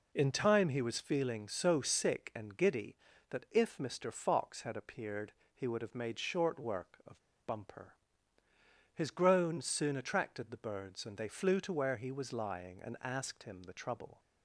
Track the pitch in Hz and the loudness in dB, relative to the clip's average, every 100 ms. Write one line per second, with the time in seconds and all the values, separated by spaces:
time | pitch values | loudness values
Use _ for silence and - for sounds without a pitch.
0 | _ - 139 - 208 208 175 135 117 - | _ 2 2 4 6 6 6 2 0 -2
1 | - 147 127 113 104 - 180 156 - - | 0 0 2 -2 -6 0 4 4 2 2
2 | 190 131 - - 107 95 190 135 101 - | 2 0 -6 -10 -10 2 2 2 -6 -14
3 | - - _ 127 - 220 226 - 127 - | -20 -20 _ -8 2 2 2 -2 -6 -4
4 | 117 - - 151 - - 123 110 - - | -8 -2 2 2 2 -10 -8 -8 -10 -8
5 | 107 104 104 _ _ _ 127 117 113 123 | -6 -6 -8 _ _ _ -2 -2 -4 -4
6 | 117 110 - 180 165 - 117 95 - - | -4 -4 -2 2 0 0 -4 -4 -4 -18
7 | - - _ _ - 110 98 - 95 _ | -20 -20 _ _ -6 -6 -6 -16 -18 _
8 | _ _ _ _ _ _ _ _ _ - | _ _ _ _ _ _ _ _ _ -4
9 | 151 - 180 185 170 143 - - 147 139 | -4 4 6 8 4 -2 -4 0 0 0
10 | - 196 - - 117 - 110 101 98 92 | 0 0 0 -6 -10 -8 -6 -6 -6 -10
11 | 117 101 107 - 190 190 190 160 135 123 | -10 -6 -6 0 2 2 0 0 0 0
12 | 127 135 131 120 107 90 90 90 - 120 | -4 -6 -4 -4 -2 -4 -8 -10 -10 -8
13 | 127 135 - - 117 92 92 - - 117 | -4 -4 -6 -10 -12 -12 -12 -10 -6 -6
14 | - - _ _ | -8 -16 _ _